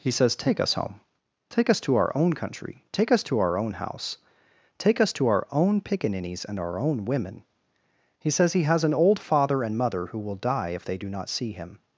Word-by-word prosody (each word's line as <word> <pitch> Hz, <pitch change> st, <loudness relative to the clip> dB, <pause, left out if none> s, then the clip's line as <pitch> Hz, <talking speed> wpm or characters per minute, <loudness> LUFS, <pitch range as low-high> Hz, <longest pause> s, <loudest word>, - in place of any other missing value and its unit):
He 140 Hz, -, -1 dB
says, 125 Hz, -1 st, +3 dB
'Take -, -, 0 dB
us -, -, +3 dB
home, -, -, -6 dB, 0.5 s
take 235 Hz, 0 st, +1 dB
us 225 Hz, -, +6 dB
to 135 Hz, -, +1 dB
our -, -, +3 dB
own 165 Hz, +3 st, +4 dB
country, 150 Hz, -2 st, -8 dB
take 215 Hz, +5 st, +1 dB
us 240 Hz, -4 st, +6 dB
to -, -, 0 dB
our 90 Hz, 0 st, +1 dB
own 110 Hz, +1 st, -2 dB
house, -, -, -7 dB, 0.6 s
take 220 Hz, +4 st, +3 dB
us 215 Hz, -, +5 dB
to 135 Hz, -, 0 dB
our 105 Hz, -3 st, +3 dB
own 185 Hz, +8 st, +3 dB
pickaninnies 95 Hz, -, -4 dB
and 105 Hz, -1 st, -8 dB
our 85 Hz, 0 st, -5 dB
own 140 Hz, -4 st, -1 dB
women.' 120 Hz, -5 st, -4 dB, 0.7 s
He 155 Hz, -, -2 dB
says 175 Hz, +2 st, +4 dB
he 185 Hz, -2 st, +3 dB
has 165 Hz, +1 st, +3 dB
an 155 Hz, -, +3 dB
old 195 Hz, +6 st, +5 dB
father 140 Hz, -3 st, +2 dB
and 110 Hz, -2 st, -3 dB
mother 100 Hz, -8 st, -1 dB
who 110 Hz, +5 st, -8 dB
will 105 Hz, -2 st, -6 dB
die 95 Hz, -2 st, -2 dB
if 90 Hz, +1 st, -7 dB
they 95 Hz, -, -4 dB
do 100 Hz, +2 st, -9 dB
not 95 Hz, -2 st, -8 dB
see 120 Hz, -4 st, -3 dB
him. 90 Hz, 0 st, -13 dB
125 Hz, 225 wpm, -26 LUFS, 100-165 Hz, 0.7 s, us